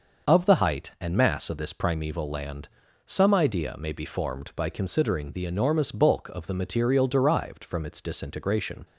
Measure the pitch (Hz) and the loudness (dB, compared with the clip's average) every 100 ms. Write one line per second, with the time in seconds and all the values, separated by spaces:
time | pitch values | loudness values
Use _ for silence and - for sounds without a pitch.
0 | _ _ - 175 180 151 90 73 - - | _ _ 4 4 6 6 4 0 -8 -8
1 | 85 92 123 71 - 76 76 - 90 80 | -2 4 4 2 -2 -4 -6 -2 0 0
2 | 78 78 73 73 71 71 - _ _ _ | -2 -4 -4 -4 -6 -8 -12 _ _ _
3 | - - 196 196 147 92 69 57 78 76 | -6 2 4 6 2 0 -4 -4 -6 -6
4 | 78 - 76 67 - - 80 - 95 - | -6 -4 -4 -4 -8 -4 -4 -2 -2 0
5 | 120 82 73 80 87 90 127 160 143 104 | 0 0 -4 -6 -4 0 0 0 -2 2
6 | 143 85 - - - 92 92 117 120 135 | 2 2 -4 -10 -4 -4 -2 0 2 2
7 | 131 135 135 160 - - - 82 78 - | 2 2 2 0 -2 -14 -6 -6 -4 -6
8 | - - 73 - 95 107 - - - | -6 -4 -6 -4 -2 -2 -2 -10 -14